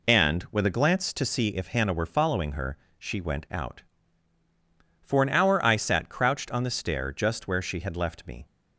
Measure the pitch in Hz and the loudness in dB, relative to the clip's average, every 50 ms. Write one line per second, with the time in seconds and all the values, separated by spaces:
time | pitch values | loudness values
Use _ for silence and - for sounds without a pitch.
0 | _ - 120 104 82 73 78 87 - - - 104 95 98 87 113 139 160 185 190 | _ 4 6 6 6 4 2 0 -2 -2 -2 2 2 2 2 2 2 2 2 0
1 | - - - - 135 - - - 117 104 - 92 90 - - 120 110 101 87 82 | -2 -8 -4 -4 -4 -2 0 0 0 0 0 -4 -6 -2 0 0 0 2 0 -2
2 | 82 - - 147 156 160 139 98 85 73 71 80 65 67 69 _ _ _ _ _ | -2 0 0 0 2 2 2 0 -2 -2 -2 -4 -4 -4 -6 _ _ _ _ _
3 | - - - 101 82 85 73 76 - _ - 90 69 - - - - _ _ _ | -10 -6 -6 -4 -4 -2 -4 -4 -4 _ -6 -6 -6 -6 -8 -14 -20 _ _ _
4 | _ _ _ _ _ _ _ _ _ _ _ _ _ _ _ _ _ _ _ _ | _ _ _ _ _ _ _ _ _ _ _ _ _ _ _ _ _ _ _ _
5 | _ - - 135 135 139 - 160 190 190 196 185 - 117 110 104 - - 92 85 | _ 2 4 4 4 4 4 2 4 4 2 4 4 4 2 2 2 0 0 0
6 | - - - - 127 123 143 - - - 127 120 127 123 - - - 90 78 67 | 0 -4 -4 0 0 0 0 -2 -6 -6 -4 -2 -2 -2 -4 -4 -4 -2 -2 -2
7 | 65 69 71 - 101 110 113 - - - 92 92 90 - - 85 78 98 82 87 | -2 -4 -4 0 0 0 0 -2 -4 -2 -2 -2 -2 -2 -6 -6 -6 -6 -4 -2
8 | 87 82 - - - - 60 60 - _ _ _ _ _ _ | -4 -4 -4 -8 -14 -14 -14 -14 -16 _ _ _ _ _ _